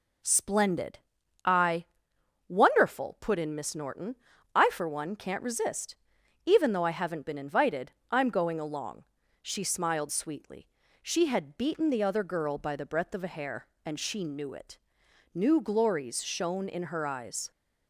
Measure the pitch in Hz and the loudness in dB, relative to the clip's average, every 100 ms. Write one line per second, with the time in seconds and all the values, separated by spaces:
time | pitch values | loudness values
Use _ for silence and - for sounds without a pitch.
0 | _ _ - - - 202 202 160 87 - | _ _ 0 0 2 2 4 2 -4 -10
1 | _ _ _ _ - 180 175 170 - _ | _ _ _ _ 4 6 4 2 -6 _
2 | _ _ _ _ _ 180 302 571 220 - | _ _ _ _ _ 6 6 8 4 2
3 | 135 - - 185 156 151 147 147 139 - | -10 -6 -2 0 0 -4 -6 -6 -8 -6
4 | 190 262 _ _ _ - 466 - 170 147 | -10 -10 _ _ _ 4 4 2 -4 -4
5 | 151 208 190 190 247 233 440 - - - | -6 -6 -6 -6 -4 -2 -4 -4 -10 -16
6 | _ _ _ _ - 453 - 185 170 165 | _ _ _ _ 4 6 6 2 0 0
7 | 175 165 139 147 139 196 277 139 - _ | -4 -4 -6 -8 -2 2 2 0 -10 _
8 | _ 247 262 196 170 160 151 147 113 57 | _ 0 2 2 0 -2 -4 -6 -8 -12
9 | _ _ _ _ - - 190 - 170 160 | _ _ _ _ -10 -6 -4 -2 0 0
10 | 147 - - 147 _ - - _ _ _ | -2 -4 -6 -10 _ -20 -20 _ _ _
11 | - 330 330 226 143 - 262 - 311 240 | -4 2 2 2 -2 -4 -4 0 0 2
12 | 196 208 180 175 151 143 151 143 143 156 | 2 0 -2 -2 -2 -2 -4 -6 -2 -2
13 | 175 170 175 156 143 113 - _ 160 151 | -2 -6 -8 -6 -8 -8 -12 _ -8 -6
14 | - 220 165 143 143 - - - _ _ | -6 -4 -6 -6 -8 -10 -16 -20 _ _
15 | _ _ _ 170 226 320 220 214 226 165 | _ _ _ 0 4 4 4 2 2 2
16 | 127 - - - 175 190 190 175 170 165 | -4 -8 -6 -4 -2 -2 -4 -6 -4 -4
17 | 147 131 113 - - _ _ _ | -4 -6 -6 -8 -8 _ _ _